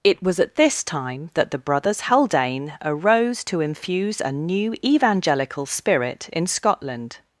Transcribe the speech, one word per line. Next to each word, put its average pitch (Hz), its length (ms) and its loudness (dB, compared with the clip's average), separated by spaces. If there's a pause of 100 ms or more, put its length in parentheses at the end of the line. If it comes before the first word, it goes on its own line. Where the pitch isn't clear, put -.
It 196 200 2
was 180 160 0
at - 160 0
this 302 280 4
time 135 520 -8
that - 160 0
the 139 80 -4
brothers 143 420 0
Haldane 147 720 0 (100)
arose 220 600 2
to 170 180 -2
infuse 185 580 -2
a 135 120 -2
new 185 520 -2
evangelical 185 840 2
spirit - 680 -2
in 170 140 -2
Scotland. 127 720 -4 (200)